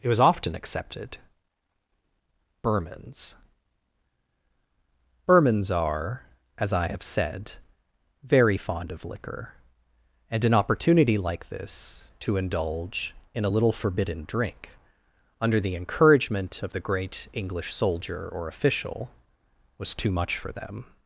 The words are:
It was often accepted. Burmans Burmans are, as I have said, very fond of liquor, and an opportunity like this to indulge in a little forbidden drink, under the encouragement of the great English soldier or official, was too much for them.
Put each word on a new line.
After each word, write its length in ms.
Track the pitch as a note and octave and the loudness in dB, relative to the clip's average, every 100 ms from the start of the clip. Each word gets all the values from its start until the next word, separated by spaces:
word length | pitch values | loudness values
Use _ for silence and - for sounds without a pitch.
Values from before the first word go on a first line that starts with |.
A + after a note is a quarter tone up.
It 40 | A#2+ | 2
was 120 | A2+ | 6
often 360 | C#3+ F3 - | 6 4 -4
accepted. 600 | E2+ - - - - - - _ _ _ _ _ _ _ _ _ _ _ _ _ _ | -6 -4 -4 -6 -12 -12 -14 _ _ _ _ _ _ _ _ _ _ _ _ _ _
Burmans 720 | A2+ G#2+ D#2+ - B2 - - - _ _ _ _ _ _ _ _ _ _ _ _ _ _ _ _ _ _ - | 0 0 -2 -12 -12 -6 -6 -8 _ _ _ _ _ _ _ _ _ _ _ _ _ _ _ _ _ _ 6
Burmans 460 | F3+ C#3 A2 G2 | 6 8 4 0
are, 480 | F2+ D#2+ D#2 E2+ B2 - _ _ - | 0 0 -2 -4 -8 -14 _ _ -4
as 160 | G2+ | 0
I 140 | F#2+ E2+ | 0 0
have 160 | - | -2
said, 500 | - - D#2+ G2 G#2 - - _ _ _ _ _ | 0 0 0 -4 -12 -16 -20 _ _ _ _ _
very 340 | B2+ C3+ A#2 G2 | 2 6 6 2
fond 340 | - E2+ E2 | -2 -6 -8
of 140 | - | -10
liquor, 480 | - - - - A#2 - _ _ _ _ _ _ _ | -12 -12 -10 -10 -12 -18 _ _ _ _ _ _ _
and 120 | A2+ | 0
an 120 | A2+ | 4
opportunity 640 | A2+ - A2 - E3+ B2 G#2+ | 4 4 2 6 6 6 2
like 300 | F2 E2+ - | 0 -6 -8
this 640 | - - - - - - _ | -10 -6 -4 -4 -10 -14 _
to 160 | - G2 | -2 0
indulge 760 | F#2 F2 D#2+ D#2+ F2+ - - - - | 0 -2 -2 -4 -6 -8 -8 -12 -10
in 100 | - | -4
a 40 | G#2 | 0
little 260 | G#2 A2+ | 2 2
forbidden 500 | - G#2+ F#2+ G2 D#2 D2+ | 2 -2 -2 -4 -4 -6
drink, 440 | A2+ A2 - - - _ _ _ _ _ _ | -4 -4 -6 -20 -20 _ _ _ _ _ _
under 180 | A2+ A2 | 2 2
the 160 | F#2+ F2 | 0 -4
encouragement 880 | F2+ - D#3 C#3+ - G2+ F#2 - | -6 6 8 8 4 -4 -4 -6
of 140 | G2 | -6
the 60 | F#2+ | -6
great 480 | - F#2+ F#2+ - - | -2 -2 -2 -6 -6
English 400 | A#2+ F#2 F2 - | -8 -6 -6 -4
soldier 560 | - G#2+ E2+ - E2 F2 | 0 0 0 -4 -8 -8
or 200 | F2 E2 | -8 -8
official, 640 | - C#3+ - - - B2+ - _ _ _ _ _ _ | 0 0 0 -6 -10 -12 -14 _ _ _ _ _ _
was 160 | - | -6
too 160 | - G#2+ | -2 -2
much 260 | F2 F2 - | 0 -2 -4
for 160 | - | -8
them. 340 | - - G#2 - _ | -10 -12 -12 -14 _